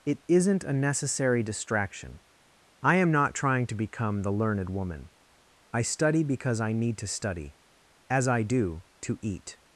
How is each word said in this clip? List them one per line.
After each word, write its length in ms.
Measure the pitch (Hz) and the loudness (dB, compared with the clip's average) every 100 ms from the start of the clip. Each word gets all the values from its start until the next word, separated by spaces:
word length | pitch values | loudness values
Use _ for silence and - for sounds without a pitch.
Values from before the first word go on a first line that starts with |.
It 180 | - 143 - | -2 -4 4
isn't 360 | 180 185 190 | 4 6 2
a 100 | - | 0
necessary 680 | 139 143 139 143 - 131 120 | 0 2 0 -2 0 2 2
distraction. 760 | 107 104 - 110 98 - 64 60 _ _ _ _ _ _ | 0 -4 -2 0 0 -6 -14 -16 _ _ _ _ _ _
I 140 | 135 | 2
am 160 | 180 175 | 4 4
not 240 | 156 143 | 4 2
trying 320 | - 139 127 120 | 0 0 0 0
to 80 | |
become 480 | 107 110 - 110 101 | -2 -4 -2 -2 -2
the 80 | 98 | -2
learned 380 | 104 110 104 92 | 0 0 0 -2
woman; 420 | 95 92 76 71 _ _ _ _ _ _ | -4 -6 -8 -14 _ _ _ _ _ _
I 120 | 120 | -4
study 400 | 117 - 156 160 | -4 0 2 2
because 360 | 147 131 131 113 | 0 -2 -2 0
I 140 | 110 | 0
need 240 | 113 117 110 | 0 0 -2
to 100 | 101 | -6
study, 480 | - 107 87 73 - _ _ _ _ _ | -6 -4 -6 -10 -14 _ _ _ _ _
as 180 | 135 127 | 0 2
I 160 | 120 | 2
do 400 | 107 127 95 80 - _ | 2 2 0 -4 -14 _
to 180 | - 107 | -8 -6
eat." 380 | 110 90 - - _ | -6 -8 -12 -20 _